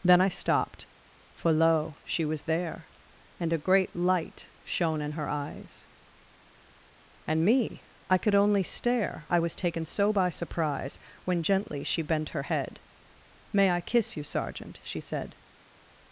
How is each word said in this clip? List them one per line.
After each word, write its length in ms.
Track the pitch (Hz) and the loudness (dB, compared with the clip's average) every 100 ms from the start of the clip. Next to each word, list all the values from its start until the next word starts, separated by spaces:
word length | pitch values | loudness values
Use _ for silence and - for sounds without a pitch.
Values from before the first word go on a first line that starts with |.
Then 180 | 175 180 | 6 6
I 80 | 190 | 4
stopped, 580 | - - 143 - - - - - - - | 0 0 0 0 -8 -10 -10 -20 -20 -20
for 180 | - 165 | -2 0
lo! 460 | 156 160 160 156 147 | 4 4 4 0 -10
she 220 | - - | -8 -4
was 180 | 151 156 | -2 -2
there, 440 | - 160 175 - - - - - - - | -2 -2 -2 -8 -14 -20 -20 -20 -20 -4
And 120 | 165 | -2
a 40 | 156 | 0
great 380 | 165 190 185 | 4 2 2
light 540 | 175 180 180 - - - - | 0 2 2 -2 -12 -18 -20
shone 380 | - - 165 156 | -8 -2 0 0
in 100 | 147 | -2
her 160 | 151 147 | -4 -2
eyes. 580 | 147 143 - - - - - - - - - - - - - - - - - - | -2 -4 -8 -12 -18 -20 -20 -20 -20 -20 -20 -20 -20 -20 -20 -20 -20 -20 -14 -2
And 180 | 160 | 2
me! 380 | 170 262 190 - - - - | 4 2 0 -6 -18 -20 0
I 80 | 185 | 0
could 180 | 214 | 4
only 280 | 202 208 202 | 2 4 2
stare, 600 | 180 - 240 247 180 160 - | 0 -2 0 0 -2 -6 -2
I 100 | 175 | 0
was 160 | 165 | 0
taken 300 | - 180 165 | -2 -2 -2
so 260 | 160 - 208 | -4 0 2
by 180 | 202 180 | 2 0
surprise, 680 | - 165 - 156 139 139 - - - | -2 -4 -2 0 -2 -6 -8 -14 -8
When 180 | - 175 | -2 0
gently 420 | 165 196 - 147 | 2 0 0 -6
she 180 | 147 - | -4 -4
bent 280 | 156 156 156 | 0 -2 -2
her 140 | 151 | -6
head: 380 | 135 156 127 - - - - - - - - | -2 -2 -2 -10 -20 -20 -20 -20 -20 -20 -2
"May 200 | 202 196 | 2 4
I 100 | 175 | 2
kiss 340 | - 240 214 - | 2 2 2 -4
you, 80 | |
Sergeant?" 560 | 147 156 117 - - - | -2 -2 -2 -6 -12 -14
she 160 | - 165 | -8 -8
said. 360 | - 143 - - - - - - - - - | -4 -6 -6 -12 -20 -20 -20 -20 -20 -20 -20